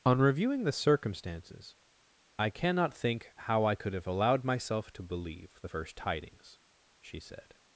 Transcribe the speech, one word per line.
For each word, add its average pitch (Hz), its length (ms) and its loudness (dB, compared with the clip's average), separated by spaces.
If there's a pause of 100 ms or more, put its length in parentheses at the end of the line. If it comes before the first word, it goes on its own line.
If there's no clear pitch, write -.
'On 127 140 6
reviewing 185 440 4
the 156 80 2
circumstances, - 1040 0 (640)
I 110 100 2
cannot 175 440 0
think 117 440 -4
how 110 280 2
I 104 100 4
could 101 180 -4
have 92 140 -6
allowed 110 360 2
myself 120 500 -2
to 98 100 -12
believe 87 580 -10
the - 80 -12
first - 320 -8
tidings!' - 640 -8 (420)
she - 180 -16
said. - 380 -18 (180)